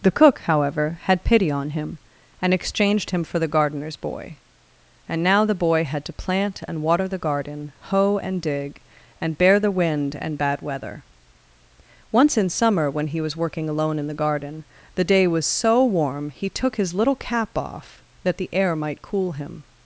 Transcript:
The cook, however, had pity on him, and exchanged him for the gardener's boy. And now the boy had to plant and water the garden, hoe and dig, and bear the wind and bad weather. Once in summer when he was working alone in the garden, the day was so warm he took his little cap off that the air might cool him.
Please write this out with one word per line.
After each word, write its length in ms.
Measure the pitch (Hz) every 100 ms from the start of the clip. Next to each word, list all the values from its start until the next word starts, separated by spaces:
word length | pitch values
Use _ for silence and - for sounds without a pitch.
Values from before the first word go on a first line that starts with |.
The 80 | 196
cook, 280 | - 302 -
however, 520 | - 151 143 156 151 165
had 200 | - 185
pity 280 | - 233 170
on 200 | 143 143
him, 280 | 151 151 165 _ _ _ -
and 140 | 180
exchanged 560 | 185 - - 202 208 -
him 120 | 180
for 140 | 165 170
the 100 | 160
gardener's 500 | 156 151 147 156 156
boy. 400 | 147 - - 156 _ _ _ _ _ _ -
And 140 | 165
now 240 | 175 202
the 100 | 214
boy 280 | 185 170 160
had 220 | 156 147
to 80 | -
plant 480 | - - 185 202 - -
and 140 | 160
water 260 | 151 170 190
the 120 | 185
garden, 520 | 156 143 143 147 143 -
hoe 400 | - 196 196 202
and 200 | - 185
dig, 400 | 156 143 143 - _ - - _
and 180 | 165 156
bear 220 | 180 202
the 120 | 202
wind 440 | 185 170 151 143 -
and 200 | 156 147
bad 240 | 143 143
weather. 400 | 147 139 104 - - _ _ _ _ _ _ - _ - _
Once 260 | 220 294 -
in 120 | 185
summer 400 | - 233 190 147
when 180 | 147 151
he 140 | 160
was 160 | 156 156
working 320 | 165 - 156
alone 300 | 151 156 156
in 80 | 147
the 60 |
garden, 520 | 147 151 147 143 156 - - -
the 80 | -
day 240 | 180 190 180
was 180 | 165
so 400 | 156 - 226 233
warm 460 | 262 185 143 143 147
he 180 | - 196
took 280 | - 262 -
his 180 | 185
little 200 | 175 240
cap 420 | 269 - 233 220 -
off 440 | 139 - - - _ -
that 140 | 185 170
the 120 | 185
air 240 | 185 190
might 260 | 160 151 143
cool 320 | - 202 185
him. 300 | 143 143 160 - _